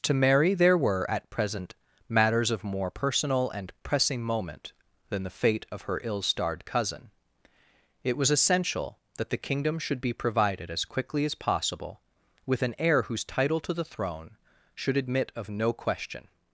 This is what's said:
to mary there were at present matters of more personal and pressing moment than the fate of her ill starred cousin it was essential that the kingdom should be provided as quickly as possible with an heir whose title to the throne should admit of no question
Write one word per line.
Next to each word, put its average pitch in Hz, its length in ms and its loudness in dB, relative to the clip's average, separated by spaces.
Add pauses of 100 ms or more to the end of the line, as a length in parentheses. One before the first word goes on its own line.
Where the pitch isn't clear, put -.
to 139 120 2
mary 139 400 4
there 175 240 6
were 101 320 2
at 107 180 -4
present 101 460 -4 (340)
matters 113 400 4
of 110 140 -2
more 95 260 -2
personal 135 640 0
and 95 240 -8 (100)
pressing 135 380 0
moment 110 500 -4 (380)
than 95 140 -2
the 92 120 -8
fate 113 360 2
of 104 100 -10
her 92 240 -4
ill 101 160 -2
starred 82 420 -2
cousin 104 480 -4 (880)
it 123 140 0
was 143 160 4
essential 151 680 2 (180)
that - 140 -4
the 123 60 0
kingdom 143 420 -2
should 139 220 -4
be 120 140 -2
provided 101 580 0
as 82 140 -4
quickly 143 400 -2
as 147 100 -4
possible 85 640 -2 (460)
with 131 160 0
an 123 160 -2
heir 156 240 2
whose - 240 -4
title 143 340 0
to 170 140 -4
the 165 100 -2
throne 85 540 -6 (360)
should 135 220 0
admit 131 400 0
of 107 140 -6
no 110 240 2
question - 560 -4 (240)